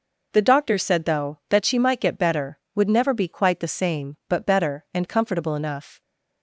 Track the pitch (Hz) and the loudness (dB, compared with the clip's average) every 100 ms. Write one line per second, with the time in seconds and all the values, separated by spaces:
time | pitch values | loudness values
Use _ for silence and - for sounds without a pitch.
0 | _ _ _ 214 208 269 285 196 - 175 | _ _ _ 2 4 4 2 -4 0 0
1 | 165 151 143 151 _ 208 - 247 254 254 | 0 -2 -2 -8 _ 0 2 0 0 0
2 | 180 - 170 160 139 156 _ - 202 220 | -2 0 0 0 -4 -12 _ -2 2 2
3 | 262 233 180 - 185 180 165 - 180 156 | 2 0 -4 0 0 0 -6 -4 -2 -2
4 | 139 147 _ 180 - 190 160 143 _ 180 | -6 -12 _ -2 0 0 0 -6 _ -6
5 | 175 226 226 175 156 151 151 143 - - | -2 -2 -2 -4 -2 -4 -4 -8 -12 -20
6 | _ _ _ _ | _ _ _ _